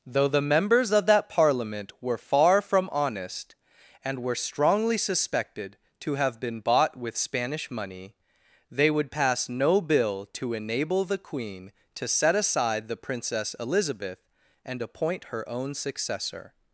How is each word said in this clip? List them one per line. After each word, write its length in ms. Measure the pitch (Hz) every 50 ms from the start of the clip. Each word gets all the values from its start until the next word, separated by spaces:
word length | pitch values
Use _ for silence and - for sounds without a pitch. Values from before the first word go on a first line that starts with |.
| _
Though 220 | 131 120 139 139
the 140 | 139 135 143
members 500 | 143 143 147 160 190 208 233 247 254 202
of 140 | 208 208 180
that 240 | 190 208 208 - _
Parliament 640 | - - 160 151 139 123 117 107 107 104 101 - - _
were 160 | 123 123 120
far 460 | 110 - - 143 139 151 175 190 202
from 260 | 202 - - 190 185 -
honest, 640 | - 147 147 135 110 98 90 92 - - - _ - _ _ _ _ _ - - _ _
and 220 | _ 135 139 127 120
were 120 | 127 120
strongly 640 | - - - - - 147 160 190 214 220 226 233
suspected 800 | 214 - - 185 - - - - 123 113 _ _ - 101 98 101 _ _ _ _ _
to 160 | - 156 143
have 240 | 139 139 131 117 113
been 220 | 127 120 113 113
bought 340 | 104 120 117 135 156 151 -
with 220 | 127 120 117 -
Spanish 520 | - - - - 123 123 123 147 156 - -
money, 460 | 127 117 101 95 92 92 92 104 _ _ _ _ _ _ _ _ _ _ _ _
they 180 | 127 123 147 156
would 220 | 151 151 147 131
pass 380 | - 156 139 131 123 - - -
no 320 | 123 127 139 151 185 208
bill 440 | 175 147 156 135 117 107 98 98 101 _ -
to 200 | - 135 123 113
enable 500 | 110 107 107 113 131 151 156 185 190 196
the 140 | 170 202
Queen 560 | 190 - - - 135 117 104 95 92 92 95 _ _ _ _ _
to 120 | - 131
set 260 | 117 - - 151 156 180
aside 540 | 208 202 - - 151 123 117 110 110 110
the 80 | 110 117
Princess 600 | - - - 131 120 - - 117 110 107 - - -
Elizabeth 640 | 117 120 160 202 190 151 127 95 101 92 92 _ _ _ _ _ _ _ _ _ _
and 180 | - 127 123
appoint 440 | 117 - _ - 160 160 185 - -
her 220 | - - 113 - -
own 240 | 120 123 131 139 143
successor. 800 | - - 139 - - - - 110 95 - - - 90 95 101 _ _ _ _